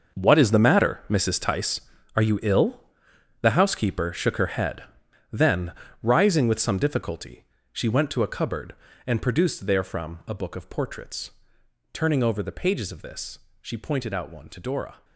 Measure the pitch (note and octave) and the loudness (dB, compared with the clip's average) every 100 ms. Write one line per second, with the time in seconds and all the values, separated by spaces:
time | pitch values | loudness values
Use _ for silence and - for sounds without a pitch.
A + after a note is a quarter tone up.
0 | _ - F#2+ D#3+ A#2 G#2+ A#2 G3 F2+ - | _ 0 6 6 8 6 6 6 2 -2
1 | - G#2 - F2 - D#2+ - - - _ | 0 0 0 -2 -2 -4 -4 -8 -10 _
2 | _ - A2 G#2 G#2+ G2 G3+ - _ _ | _ 0 2 2 2 4 2 -2 _ _
3 | _ _ _ _ A2+ B2 G3 - G2+ - | _ _ _ _ 2 4 2 2 -2 -2
4 | E2+ - A#2+ - F#2 - F2+ - - _ | -4 -2 -2 0 -2 0 -4 -4 -18 _
5 | _ _ _ A2 D3+ F2+ E2+ - - - | _ _ _ 2 2 2 -4 -10 -20 -4
6 | A2 B2+ G#3 E3 A#2 A2 - G2 C#3+ - | 2 4 4 4 2 2 0 0 0 -2
7 | - E2 A#1 B1 _ _ _ - A#2 A#2+ | -6 -10 -12 -18 _ _ _ -4 0 0
8 | D3 B2+ G#2 - D3+ D#2 - - - - | 0 -2 -2 -2 -4 -4 -8 -18 -20 -14
9 | - A2+ B2+ A#2 F3+ - G2+ F#2+ F#2+ F2+ | -4 -2 0 2 0 -2 0 0 0 -6
10 | D#2+ E2+ - G2+ F2+ F#2 - - C3 - | -8 -12 -10 -8 -6 -8 -8 -6 -6 -8
11 | - - - _ _ _ _ _ _ - | -12 -12 -14 _ _ _ _ _ _ -4
12 | D#3 C#3+ A#2+ G#2 F#2 - F3+ F3 G2 D#2+ | 0 2 2 0 -6 -4 -2 -2 -6 -10
13 | - - - - _ _ - A2 - C#3+ | -14 -14 -14 -16 _ _ -12 -10 -4 -4
14 | A2+ F#2+ D2+ D#2+ D2 - A#2+ C3+ - - | -2 -6 -8 -12 -16 -10 -6 -6 -8 -14
15 | _ | _